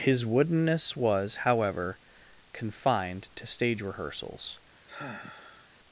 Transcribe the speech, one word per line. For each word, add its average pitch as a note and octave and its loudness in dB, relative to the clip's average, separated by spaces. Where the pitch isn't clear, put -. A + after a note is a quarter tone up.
His B2+ 4
woodenness D#3+ 2
was, G#2 2
however, G2 2
confined G2+ -2
to A2+ -10
stage A#2 0
rehearsals. - -8